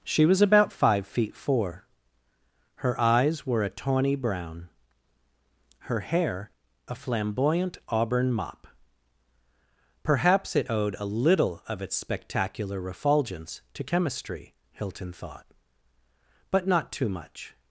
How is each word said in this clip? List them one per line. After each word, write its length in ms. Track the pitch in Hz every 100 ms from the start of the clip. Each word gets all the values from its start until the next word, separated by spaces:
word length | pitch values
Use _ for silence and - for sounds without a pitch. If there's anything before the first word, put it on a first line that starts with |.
She 220 | - -
was 160 | 156 185
about 300 | 196 208 208
five 320 | - 123 101 95
feet 280 | - 113
four. 500 | - - 127 95 85 _ _ _ _ _ _ _ _ _
Her 240 | - 127 117
eyes 460 | 117 117 139 160
were 180 | - 117
a 60 | 101
tawny 460 | - 135 131 139
brown; 540 | 139 123 92 82 85 85 _ _ _ _ _ _ _ _ _ _ _
her 160 | - 117
hair 500 | - 170 151 92 104 _ _ _ -
a 80 |
flamboyant 800 | 120 - 113 104 104 143 170 185 - -
auburn 460 | 113 113 123 127
mop. 340 | 113 71 - - _ _ _ _ _ _ _ _ _ _ _ _ _
Perhaps 520 | - 135 160 190 -
it 160 | 151 120
owed 260 | 110 104 98
a 60 |
little 560 | 104 107 139 180 107 85 -
of 140 | 101
its 140 | 95
spectacular 840 | - - 101 - 120 95 - 101 98
refulgence 840 | 92 87 143 147 127 85 80 - _
to 100 | -
chemistry, 720 | 131 180 165 - - 82 - _ _
Hilton 400 | - 101 - 90
thought, 360 | 87 82 - _ _ _ _ _ _ _ _ _ _ _
but 160 | 190 180
not 240 | 180 -
too 180 | - 113
much. 480 | 90 - - - _ _